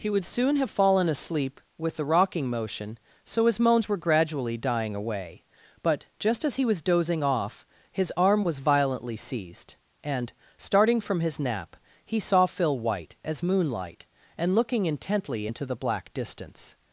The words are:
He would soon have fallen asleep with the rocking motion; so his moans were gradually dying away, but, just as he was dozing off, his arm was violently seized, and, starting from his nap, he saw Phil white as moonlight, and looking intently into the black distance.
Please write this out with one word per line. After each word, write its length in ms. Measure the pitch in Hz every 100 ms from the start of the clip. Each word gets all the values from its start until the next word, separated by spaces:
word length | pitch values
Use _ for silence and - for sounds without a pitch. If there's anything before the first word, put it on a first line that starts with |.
He 80 | 214
would 160 | 202
soon 300 | 180 - 254
have 160 | 285 262
fallen 360 | - 196 190 175
asleep 540 | 147 - 165 135 - _ -
with 200 | 160 -
the 80 |
rocking 440 | 143 165 190 170 131
motion; 480 | 120 110 - 104 110 _ _
so 220 | - -
his 140 | 226 214
moans 280 | 233 233 214
were 100 | 196
gradually 600 | 170 156 160 147 120 117
dying 380 | 131 117 110
away, 480 | 101 107 104 87 82 _ _ - _
but, 240 | 170 147 - _
just 240 | 208 233
as 100 | 294
he 80 | 247
was 180 | 247 190
dozing 400 | 185 175 165 165
off, 460 | 143 123 104 - _ _ _
his 220 | - 175
arm 300 | - 190 208
was 140 | 196 135
violently 580 | 135 143 135 131 120 110
seized, 580 | - 120 90 - - - _ _
and, 300 | 147 135 120 _ _ _
starting 440 | - 202 220 240
from 180 | - 180
his 180 | 165 151
nap, 380 | 135 104 82 - _ _
he 160 | _ 220
saw 240 | - 185 185
Phil 320 | - 165 131
white 380 | 113 98 80 -
as 180 | - 156
moonlight, 600 | 175 190 160 107 90 - - _ _ -
and 180 | 175
looking 300 | 196 240 240
intently 640 | 180 147 - 208 - 117
into 200 | 107 113
the 120 | 127 123
black 360 | 127 104 -
distance. 640 | - 117 - 85 - - _ _